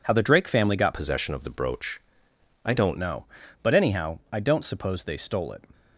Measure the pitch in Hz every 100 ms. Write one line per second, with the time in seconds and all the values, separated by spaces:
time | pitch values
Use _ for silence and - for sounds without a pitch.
0 | - 113 110 160 - 120 104 98 101 -
1 | 73 67 - 71 73 64 65 64 - -
2 | _ _ _ _ _ _ - 127 98 80
3 | 90 76 - - - _ 117 165 147 95
4 | 80 82 _ 110 107 151 - 101 95 92
5 | - 76 - 104 73 - _ - _